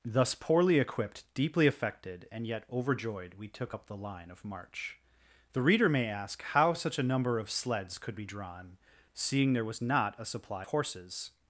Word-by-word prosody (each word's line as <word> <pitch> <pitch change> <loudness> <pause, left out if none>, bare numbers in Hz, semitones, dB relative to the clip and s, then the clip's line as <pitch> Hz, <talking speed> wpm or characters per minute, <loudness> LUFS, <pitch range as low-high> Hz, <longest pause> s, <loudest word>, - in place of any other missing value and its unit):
Thus 125 +2 +3
poorly 170 0 +5
equipped, 115 -5 -3
deeply 150 +3 +4
affected, 95 -9 -3
and 115 0 -7
yet 110 -1 -5
overjoyed, 115 -8 -3
we 105 +1 -11
took 115 +2 -8
up 110 - -10
the 105 - -11
line 95 -4 -11
of 90 +3 -20
march. 95 -4 -9 0.6
The 130 - 0
reader 200 - +7
may 130 -6 +2
ask 100 -1 -6
how 155 +4 +5
such 165 -1 -3
a 145 - +1
number 125 -2 +1
of 110 -1 -5
sleds 105 -6 -2
could - - -9
be 105 - -9
drawn, 90 -2 -12 0.4
seeing 135 -1 +2
there 115 -3 +1
was 110 +1 -7
not 120 -5 +2
a 115 - -11
supply 95 -2 -7
horses. 90 -11 -4
115 Hz, 185 wpm, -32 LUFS, 100-135 Hz, 0.6 s, reader